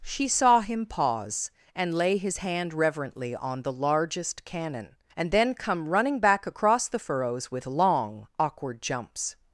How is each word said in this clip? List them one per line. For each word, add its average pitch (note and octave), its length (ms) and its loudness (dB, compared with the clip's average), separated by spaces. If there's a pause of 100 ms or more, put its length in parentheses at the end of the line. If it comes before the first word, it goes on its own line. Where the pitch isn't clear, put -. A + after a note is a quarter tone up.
She - 240 -4
saw A#3+ 340 6
him A3+ 260 -4
pause A2+ 640 -2 (240)
and F3+ 180 -2
lay F3 240 2
his F#3 200 -2
hand F3 360 -4
reverently C#3+ 640 0
on C3 260 -6
the C3+ 100 -2
largest D#3 760 0
cannon, D3+ 500 -8 (200)
and E3+ 160 -2
then A#3 220 4
come E3+ 360 -4
running A#3+ 300 2
back G3+ 280 4
across A3+ 400 2
the A3+ 120 -4
furrows B2+ 540 -2
with B2+ 140 -6
long, C3 640 0 (100)
awkward C#3 420 -2
jumps. - 540 -6 (180)